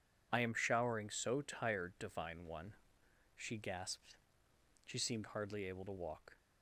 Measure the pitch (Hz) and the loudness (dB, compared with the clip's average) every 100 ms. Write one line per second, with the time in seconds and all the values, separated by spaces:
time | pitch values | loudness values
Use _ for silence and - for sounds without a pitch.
0 | _ _ _ 120 120 113 - 120 120 113 | _ _ _ 4 4 2 4 6 6 2
1 | 107 - 120 135 139 - 117 101 90 - | -2 -2 2 2 0 0 2 2 0 -6
2 | 104 - 82 82 82 80 92 - - - | -6 -4 -4 -6 -6 -6 -8 -12 -20 -20
3 | - - - - - 113 107 90 92 - | -20 -20 -20 -10 -4 -2 -2 -2 -4 -6
4 | - - _ _ _ - _ - - 123 | -10 -20 _ _ _ -20 _ -20 -6 -2
5 | - 117 101 107 104 104 95 92 95 95 | 2 0 0 -2 -2 0 -2 -2 -4 -2
6 | 85 80 - - _ _ | -2 -4 -10 -20 _ _